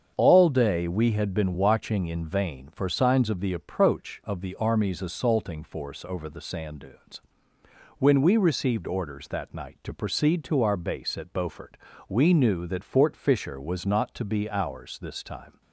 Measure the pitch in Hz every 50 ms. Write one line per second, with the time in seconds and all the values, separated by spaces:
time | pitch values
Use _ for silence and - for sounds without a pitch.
0 | _ _ _ - 117 135 170 185 180 165 127 131 120 107 90 85 87 85 87 104
1 | 117 120 107 107 107 101 92 107 101 92 90 87 95 101 110 113 - - 113 101
2 | 90 82 82 85 82 78 85 98 98 85 71 65 67 76 _ - 101 90 - -
3 | 135 123 131 135 120 101 107 87 95 95 90 82 _ - - - 196 170 98 69
4 | _ - - - _ - 101 90 95 92 90 - 110 110 113 110 107 98 90 -
5 | 98 87 - - - 120 113 110 - - 82 78 76 _ - 80 71 71 73 -
6 | - - 92 85 76 76 76 82 - - - 85 80 78 78 76 73 67 67 _
7 | _ _ - - _ _ _ _ _ _ _ _ _ _ _ - - - _ _
8 | 131 143 143 135 135 170 220 226 196 170 143 - - 135 120 107 82 87 90 95
9 | 87 73 69 71 - - - 82 71 _ - 82 73 65 - _ _ - - -
10 | - 101 - - - 151 170 170 - - 160 135 117 104 101 92 85 95 82 73
11 | 76 - - - 80 85 _ 92 90 85 - - - - - _ - - - -
12 | - _ 95 110 147 175 180 156 131 113 95 85 87 82 92 90 - _ - 131
13 | 143 156 - _ - - 127 107 - - 69 69 69 80 92 87 - 98 104 107
14 | 120 - _ - 117 98 107 104 104 104 104 101 90 73 65 64 64 - - -
15 | 90 80 - - - - 69 64 - - _ _ _ _